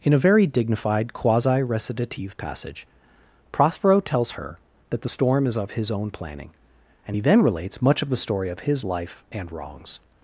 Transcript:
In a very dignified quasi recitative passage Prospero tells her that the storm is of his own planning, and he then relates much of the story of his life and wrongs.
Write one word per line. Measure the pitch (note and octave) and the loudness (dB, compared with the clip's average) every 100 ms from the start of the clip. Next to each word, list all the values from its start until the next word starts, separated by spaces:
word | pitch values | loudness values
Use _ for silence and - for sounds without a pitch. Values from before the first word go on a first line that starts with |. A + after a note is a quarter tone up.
In | D3 | 4
a | D3 | 4
very | F3 G#3+ F#3 | 6 4 4
dignified | B2+ A2+ A2 G#2+ G#2+ A2+ | 2 0 0 0 0 -2
quasi | - A#2+ A2+ C3 C3 | 0 2 4 2 0
recitative | B2+ A2+ - A#2 A#2+ - F#2+ - | 0 -2 -2 -4 -6 -6 -10 -8
passage | D#2 C#2+ - - - _ _ _ _ _ _ | -8 -8 -10 -12 -20 _ _ _ _ _ _
Prospero | - D3+ - G3 G3 | 2 2 4 4 4
tells | - C3+ A#2+ | 4 0 0
her | - C#2+ E2+ _ _ _ | -6 -12 -14 _ _ _
that | A2+ | -4
the | A#2+ | -4
storm | - B2+ C3+ | 0 2 2
is | C3+ A2+ | 2 0
of | G2 | -4
his | - G#2+ | -4 -2
own | G#2 G#2 | -2 -4
planning, | - E2 D2 D#2 _ _ _ _ _ - | -8 -12 -12 -14 _ _ _ _ _ -6
and | |
he | G#2 | 0
then | B2 A3+ | 4 6
relates | D3+ E2 F#2 - | 4 0 -6 0
much | B2+ D3 | 2 2
of | D3 | 0
the | B2+ | 0
story | - G2 F#2+ | 0 -2 -2
of | F2 | -4
his | - C#3+ | -2 -2
life | G#2 F2 E2+ - _ | -2 -4 -6 -14 _
and | G#2+ E2+ | -10 -10
wrongs. | E2 D2 D2 - - _ _ | -10 -12 -14 -14 -14 _ _